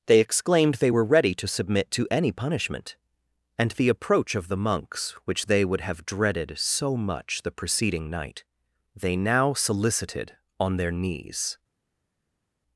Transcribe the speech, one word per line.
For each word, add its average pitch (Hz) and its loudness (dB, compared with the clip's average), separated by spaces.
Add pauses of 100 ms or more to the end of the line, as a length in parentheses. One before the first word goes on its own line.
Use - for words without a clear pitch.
They 113 10
exclaimed 156 4
they 127 2
were 117 4
ready 120 4
to - -6
submit 98 0
to 120 -2
any 147 0
punishment; 127 -6 (640)
and 117 2
the 127 2
approach 135 0
of 90 -4
the 95 -2
monks, 98 -2 (140)
which - -4
they 101 4
would 92 -2
have 82 -8
dreaded 90 -2
so - -2
much 98 -6
the - -4
preceding 85 -2
night, 80 -8 (500)
they 92 -2
now 123 2
solicited 101 -2 (240)
on 95 0
their 87 -2
knees. 87 -6 (1160)